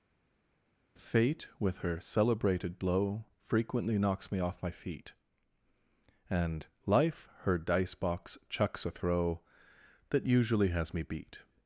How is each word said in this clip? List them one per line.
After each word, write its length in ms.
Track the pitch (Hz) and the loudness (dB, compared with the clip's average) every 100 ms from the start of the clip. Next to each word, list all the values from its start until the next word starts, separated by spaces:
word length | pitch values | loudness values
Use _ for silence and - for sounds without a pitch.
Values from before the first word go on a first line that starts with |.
| _ _ _ _ _ _ _ _ _ - | _ _ _ _ _ _ _ _ _ -20
Fate 520 | - 117 120 165 - _ | 0 2 2 0 -10 _
with 200 | 98 - | -2 -2
her 220 | 87 82 | -4 -4
celebrated 760 | - - 113 113 101 92 90 90 | -2 2 2 2 2 0 -2 -4
blow 460 | 92 90 101 107 - _ | 0 2 0 -4 -10 _
Frequently 600 | _ 113 117 123 95 104 | _ 0 0 -2 0 2
knocks 340 | 101 95 - | 0 -2 -4
me 80 | 95 | -2
off 220 | 87 - | -2 -4
my 80 | 87 | -8
feet; 420 | - 95 80 - _ _ _ _ _ _ _ _ _ _ _ _ | -8 -10 -10 -12 _ _ _ _ _ _ _ _ _ _ _ _
And 340 | 90 85 80 - _ - | -2 0 -2 -8 _ 2
Life 420 | 107 160 - - - | 2 2 -2 -20 -6
her 180 | - 87 | 0 0
dice 340 | 85 90 92 | 2 0 0
box 460 | - 90 87 - - _ | -2 -4 -4 -8 -12 _
chucks 380 | - 104 - 87 | -2 -2 -2 -8
a 40 | |
throw 500 | - 87 87 87 82 _ _ - - - _ _ | -2 0 2 0 -2 _ _ -20 -20 -20 _ _
That 160 | 139 | -2
usually 440 | 127 123 113 110 98 | 4 4 4 2 2
has 260 | 85 82 | 2 -2
me 80 | 85 | -4
beat. 400 | 80 80 - - - _ | -6 -8 -10 -20 -20 _